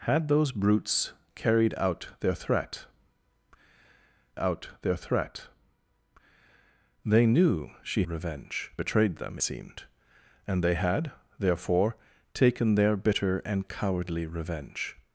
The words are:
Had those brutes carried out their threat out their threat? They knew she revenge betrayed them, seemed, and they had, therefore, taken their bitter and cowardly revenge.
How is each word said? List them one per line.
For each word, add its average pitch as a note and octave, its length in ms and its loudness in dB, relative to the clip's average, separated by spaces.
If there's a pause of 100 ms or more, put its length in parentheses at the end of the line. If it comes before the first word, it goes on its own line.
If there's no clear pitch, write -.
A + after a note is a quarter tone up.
Had D3 240 0
those D3 220 4
brutes G#2 600 2 (220)
carried A2+ 420 2
out - 440 -4
their F#2 120 0
threat - 540 -4 (1500)
out - 440 -4
their F#2 120 0
threat? - 540 -6 (1600)
They A2+ 220 6
knew A2+ 420 4 (140)
she G2 220 0
revenge E2 760 -6
betrayed G#2+ 380 0
them, - 260 -10
seemed, - 440 -10 (600)
and F#2 160 0
they F2 120 2
had, F#2+ 360 -2 (260)
therefore, F#2 600 0 (380)
taken A#2+ 420 2
their G#2 200 4
bitter G2+ 420 0
and G2 300 -4
cowardly F2 580 -4
revenge. D#2+ 720 -8 (180)